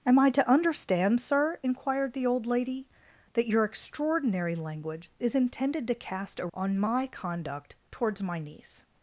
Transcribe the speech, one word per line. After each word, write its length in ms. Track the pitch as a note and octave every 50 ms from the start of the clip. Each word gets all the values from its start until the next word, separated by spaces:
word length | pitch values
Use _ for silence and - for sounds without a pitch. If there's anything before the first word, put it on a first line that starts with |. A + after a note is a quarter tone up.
| _
"Am 140 | B3+ B3
I 140 | C4+ C4+ C#4
to 180 | C4 - - -
understand, 720 | B3+ D#4 E4+ E4+ D4+ - - - F#3+ F3 F3+ G3+ A#3 A#3+
sir," 380 | - - C#4+ C#4+ D4 D#4+ F4 -
inquired 520 | - B3+ B3+ - - C#4 C4 C4+ C4+ C4 -
the 120 | C4+ B3+
old 220 | B3 B3 B3+ A3
lady, 400 | A#3+ A#3+ B3 B3+ B3+ B3+ C4+ C4 _ _ _ _ - - _ _ _ _
"that 140 | A#3 A#3+
your 160 | A#3 G#3 A3+ A3
extraordinary 920 | G#3 - - - - - - D4 D#4 D#4+ E4 C#4+ A#3+ F#3+ F3+ F3 E3+ E3+
language 560 | E3 D#3+ D#3 D#3 D#3 D3+ D#3+ D#3 E3 E3+ - _ _
is 160 | - A#3+ -
intended 500 | C4+ B3+ B3 - - C4 C#4 D4 D#4+ A#3+
to 100 | A3 A#3
cast 440 | - - - F#3+ F#3+ G3+ - - -
a 80 | F#3 E3+
on 280 | - - F#3+ G3 G3 G3
my 260 | G#3 A3 A#3 B3+ C4
conduct 720 | C4 - - - F3+ E3+ E3+ D#3 C#3 C#3 C#3+ - _ - _ _ _
towards 280 | - - B3 G#3+ G#3 -
my 180 | G3 F#3 E3+ E3
niece?" 460 | D3+ D3 D3+ - - - - - - _ _ _